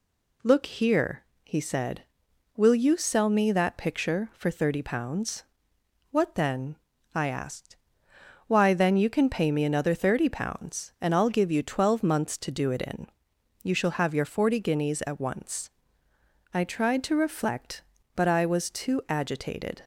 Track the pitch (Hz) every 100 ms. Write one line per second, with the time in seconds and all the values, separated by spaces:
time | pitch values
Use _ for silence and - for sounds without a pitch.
0 | _ _ _ _ 226 285 - - 226 202
1 | - - _ _ _ 156 - 139 123 -
2 | - _ _ _ _ - 220 240 262 339
3 | - 226 214 214 214 190 175 - 165 -
4 | - 170 220 _ 180 - 151 143 139 123
5 | 120 170 226 - _ _ _ _ _ _
6 | _ 294 339 - 143 131 131 151 _ _
7 | _ 165 147 127 139 - _ - _ _
8 | _ - - - _ 220 196 180 185 196
9 | 214 - 269 - 156 147 147 147 156 170
10 | 190 240 320 - - - - - - _
11 | 170 170 226 214 185 151 143 - 196 226
12 | 175 156 151 - - 139 139 127 - -
13 | - _ _ _ _ _ 180 180 180 165
14 | 170 151 143 - 214 233 190 151 147 151
15 | - 143 131 - - - - _ _ _
16 | _ _ _ _ _ 180 175 - 226 262
17 | - 302 311 - 226 240 _ - _ _
18 | _ - 180 170 170 175 - - - 262
19 | - 151 139 - - - - -